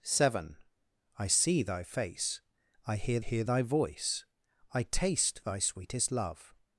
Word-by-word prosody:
Seven, 100 - +2 0.6
I 100 - -3
see 165 - +6
Thy 90 -6 -4
face, 85 - -3 0.5
I 110 - -1
hear 120 +4 -1
hear 115 -1 -2
Thy 125 +3 +2
voice, 150 +5 0 0.5
I 125 - 0
taste 180 +7 +1
Thy 100 -2 -4
sweetest 100 +7 0
love. 120 -5 -5
115 Hz, 135 wpm, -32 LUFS, 100-130 Hz, 0.6 s, see